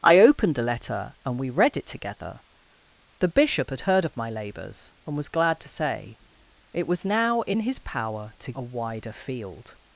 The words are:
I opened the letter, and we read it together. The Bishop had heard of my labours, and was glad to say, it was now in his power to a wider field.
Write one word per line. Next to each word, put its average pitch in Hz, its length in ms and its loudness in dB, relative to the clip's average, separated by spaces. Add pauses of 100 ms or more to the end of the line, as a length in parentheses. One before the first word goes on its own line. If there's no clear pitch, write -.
I 170 160 8
opened 208 360 8
the 127 60 0
letter, 117 520 -4 (120)
and 123 140 -4
we 135 100 -4
read 185 280 2
it - 80 -6
together. - 560 -8 (760)
The 190 80 4
Bishop 269 420 2
had 135 120 -6
heard 190 220 2
of - 140 -6
my 117 120 -4
labours, 104 640 -6 (140)
and 151 80 -6
was 147 140 -2
glad 165 320 0
to - 80 -10
say, 113 480 -4 (560)
it 170 140 -2
was 175 180 0
now 226 360 0
in 220 200 -2
his 254 180 -2
power 110 600 -6
to - 160 -6
a 135 60 -8
wider 113 520 -6
field. 110 640 -10 (180)